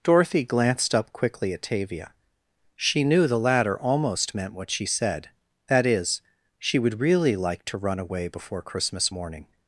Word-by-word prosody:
Dorothy 170 -3 +5
glanced 120 0 +2
up 110 -1 0
quickly 115 -6 -3
at 85 - -10
Tavia. 95 -7 -6 0.6
She 150 - +2
knew 160 +4 +5
the 120 -4 +1
latter 120 -5 +2
almost 135 +1 0
meant 95 -1 -6
what 95 -1 -10
she - - -2
said - - -1 0.4
that 130 -1 +4
is, 90 -9 +1 0.4
she - - +1
would 115 -2 0
really 150 - +3
like 90 -2 -4
to - - -6
run 95 -1 -3
away 90 -1 -6
before 85 - -10
Christmas - - -1
morning. 85 -5 -11
115 Hz, 170 wpm, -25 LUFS, 95-130 Hz, 0.6 s, Dorothy